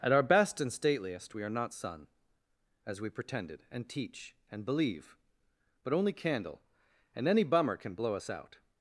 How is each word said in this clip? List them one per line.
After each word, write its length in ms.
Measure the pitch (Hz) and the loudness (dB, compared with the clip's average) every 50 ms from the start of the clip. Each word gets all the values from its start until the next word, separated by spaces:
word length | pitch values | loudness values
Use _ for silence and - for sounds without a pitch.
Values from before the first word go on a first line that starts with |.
| - | 4
At 80 | 123 | 6
our 120 | 135 143 131 | 6 6 6
best 360 | 120 175 202 208 - - - | 8 6 6 6 4 0 -4
and 140 | 147 123 - | -4 -4 -4
stateliest 640 | - - 151 147 120 95 92 90 90 - - | 0 0 0 0 0 -2 -6 -8 -8 -10 -10
we 100 | - 110 | -8 -6
are 60 | 104 107 | -6 -4
not 260 | 110 120 120 113 | -2 -4 -4 -6
sun, 340 | - - - 92 85 78 73 _ _ _ _ _ _ _ _ _ _ _ _ _ _ _ _ | -8 -8 -8 -8 -8 -10 -16 _ _ _ _ _ _ _ _ _ _ _ _ _ _ _ _
as 160 | 113 101 95 | -10 -8 -6
we 80 | 107 107 | -6 -8
pretended, 560 | - - 117 - 135 120 92 80 78 - _ _ | -6 -8 -8 -6 -6 -6 -6 -6 -12 -14 _ _
and 180 | - - - - | -10 -10 -10 -8
teach, 480 | - 143 120 92 - - - - _ _ _ _ | -6 -6 -6 -8 -10 -16 -18 -18 _ _ _ _
and 120 | 107 104 | -12 -8
believe, 540 | 104 123 139 156 160 123 90 76 - - - _ _ _ _ _ _ _ _ _ _ _ _ _ | -4 -2 0 2 0 0 -2 -6 -12 -18 -20 _ _ _ _ _ _ _ _ _ _ _ _ _
but 120 | _ 123 139 | _ 0 2
only 180 | 175 202 202 | 2 2 2
candle; 480 | - - - 170 147 113 92 80 71 - _ _ _ _ _ _ _ _ _ _ _ | 0 0 0 0 0 0 -2 -6 -10 -12 _ _ _ _ _ _ _ _ _ _ _
and 120 | - 120 | 0 2
any 160 | 160 208 226 | 4 4 4
bummer 340 | 202 135 160 170 160 120 95 | 4 6 4 4 4 4 0
can 180 | - - - 87 | -2 -6 -8 -6
blow 200 | 87 117 113 101 | -2 -2 -2 -2
us 140 | 92 - - | -2 -4 -6
out. 300 | 98 80 - - - _ _ _ _ _ | -8 -8 -10 -16 -20 _ _ _ _ _